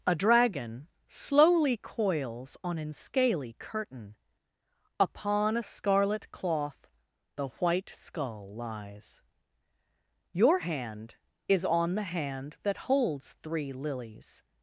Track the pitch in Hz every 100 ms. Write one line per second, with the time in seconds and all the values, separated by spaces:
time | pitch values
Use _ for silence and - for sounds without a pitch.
0 | - 165 202 233 240 156 117 113 151 _
1 | _ - - 277 330 349 294 240 - -
2 | 202 160 127 117 135 - 180 165 151 151
3 | - 262 254 170 123 - - 220 214 127
4 | 104 107 _ _ _ _ _ _ _ _
5 | 190 - 202 208 208 226 226 - 202 196
6 | 202 208 - - 180 156 147 - _ _
7 | _ _ _ - 139 - 175 180 - -
8 | - - 131 107 98 107 117 110 101 101
9 | - - _ _ _ _ _ _ _ _
10 | _ _ _ 170 240 359 175 147 117 107
11 | 113 - _ _ - 190 180 170 170 196
12 | 190 170 143 135 139 - 202 196 - 277
13 | 220 143 - - 156 160 139 131 147 131
14 | 113 110 - - _ _